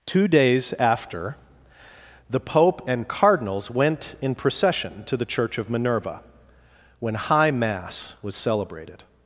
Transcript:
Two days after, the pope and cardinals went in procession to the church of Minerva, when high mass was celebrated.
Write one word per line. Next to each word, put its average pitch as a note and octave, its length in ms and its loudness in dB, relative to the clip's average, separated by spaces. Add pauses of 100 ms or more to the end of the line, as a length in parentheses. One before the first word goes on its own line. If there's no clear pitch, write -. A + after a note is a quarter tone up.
Two G3 220 2
days C3 460 4
after, A2+ 640 -2 (920)
the B2+ 100 -2
pope E3+ 480 4
and A#2+ 200 -2
cardinals A#2 640 0
went C#3+ 520 -2
in C3+ 140 -2
procession - 720 0
to C3+ 120 -2
the A#2+ 80 -2
church - 320 -2
of G2+ 120 -6
Minerva, A#2 520 -2 (800)
when A2 160 -4
high D3+ 360 2
mass A2 720 -4
was G2+ 140 -8
celebrated. F2 680 -4 (220)